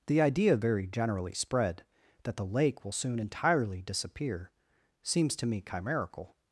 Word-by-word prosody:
The 150 Hz, +2 st, +5 dB
idea 165 Hz, +8 st, +6 dB
very 110 Hz, -4 st, +1 dB
generally 100 Hz, -3 st, -2 dB
spread, 115 Hz, -9 st, 0 dB, 0.4 s
that -, -, -5 dB
the 100 Hz, -, -4 dB
lake 130 Hz, +8 st, +1 dB
will 100 Hz, -, -8 dB
soon 120 Hz, +3 st, -1 dB
entirely 110 Hz, -, +1 dB
disappear, 95 Hz, -, -4 dB, 0.5 s
seems 155 Hz, -7 st, +2 dB
to -, -, -3 dB
me 110 Hz, -3 st, -1 dB
chimerical. -, -, -5 dB
115 Hz, 145 wpm, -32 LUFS, 95-140 Hz, 0.5 s, idea